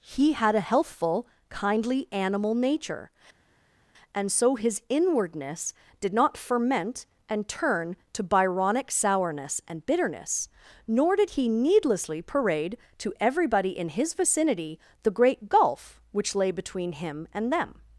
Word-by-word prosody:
He 290 +4 +2
had 220 -5 +3
a 215 - +1
healthful, 225 - 0 0.2
kindly 225 +7 -1
animal 200 +2 -1
nature, 270 +6 -2 1.0
and 200 -1 -1
so 245 +6 +5
his 230 -2 -1
inwardness 185 - 0 0.3
did 200 -2 -2
not 245 +8 +3
ferment 245 -1 -1 0.2
and 210 -1 -3
turn 170 +1 -1 0.2
to 220 - -4
Byronic 190 +6 +2
sourness 170 -8 +1
and 165 -2 -11
bitterness; 335 +6 -1 0.4
nor 280 - +3
did 410 -2 +3
he 260 -4 0
needlessly 225 - +2
parade 180 - -1 0.2
to 205 - -5
everybody 215 - +2
in 175 -2 -4
his 270 - -2
vicinity 275 - +1 0.2
the 220 - +3
great 240 -1 +3
gulf 425 - +3
which 205 0 -1
lay 195 -1 +1
between 185 -1 -5
him 160 0 -9
and 225 +7 -2
them. 340 - -2
215 Hz, 135 wpm, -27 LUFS, 185-260 Hz, 1.0 s, so